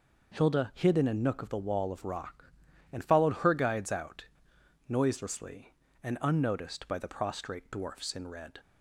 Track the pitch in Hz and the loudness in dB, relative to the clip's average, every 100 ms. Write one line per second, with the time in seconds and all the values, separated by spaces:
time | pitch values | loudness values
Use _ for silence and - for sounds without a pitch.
0 | _ _ _ - 156 143 120 - 180 160 | _ _ _ 2 4 4 -2 2 4 6
1 | 131 107 123 - 107 107 101 101 95 92 | 4 2 0 0 -6 -6 -2 0 -2 -4
2 | 95 87 - - - - - - - 135 | -6 -6 -8 -16 -20 -20 -20 -20 -12 -12
3 | - 156 160 123 175 156 123 110 98 92 | 4 6 6 4 2 4 2 0 -2 -4
4 | 78 - - _ _ _ _ _ - 120 | -6 -14 -20 _ _ _ _ _ -4 2
5 | 135 120 98 - 95 95 101 _ _ _ | 2 0 -6 -8 -10 -14 -20 _ _ _
6 | 120 120 143 156 127 95 85 - - 92 | -6 -2 2 4 2 0 -4 -10 -6 -6
7 | - - 101 - - 90 - 98 90 - | -6 -4 -4 -4 -10 -10 -8 -6 -6 -6
8 | - 95 90 85 80 - _ _ | -8 -8 -10 -12 -14 -18 _ _